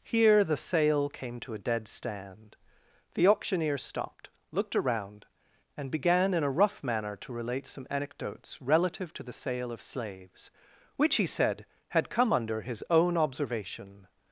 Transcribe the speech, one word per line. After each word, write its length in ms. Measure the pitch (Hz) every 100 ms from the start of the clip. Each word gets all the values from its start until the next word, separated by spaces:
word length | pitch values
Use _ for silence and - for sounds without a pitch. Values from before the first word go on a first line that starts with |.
Here 400 | - 226 220 208
the 140 | 175 151
sale 520 | - 165 151 147 143
came 300 | - 123 120
to 120 | -
a 60 | 110
dead 280 | 123 117 110
stand. 680 | - 123 104 98 101 107 - _ _ _ _ _
The 120 | - 175
auctioneer 500 | 214 - 175 156 143
stopped, 520 | - - - _ - _ _
looked 240 | 180 220
around, 500 | - 135 113 101 104 - _ _ _ _ -
and 120 | 135
began 440 | 147 170 180 190
in 100 | 180
a 60 | 143
rough 340 | 135 196 -
manner 320 | 131 110 107 101
to 160 | -
relate 340 | 120 117 127 -
some 200 | - 127
anecdotes 680 | 139 143 - 117 - - -
relative 520 | 131 160 180 - 175
to 100 | -
the 100 | 123
sale 380 | - 135 123 123
of 100 | 117
slaves, 680 | - 131 110 95 92 - - _ _ _ _ -
which, 200 | 302 -
he 100 | 180
said, 400 | - 123 98 - _ _
had 200 | 165 151
come 240 | - 247
under 280 | 143 113 113
his 220 | 117 117 -
own 280 | 165 175 170
observation. 880 | 151 127 131 117 98 - 98 98 98 _ _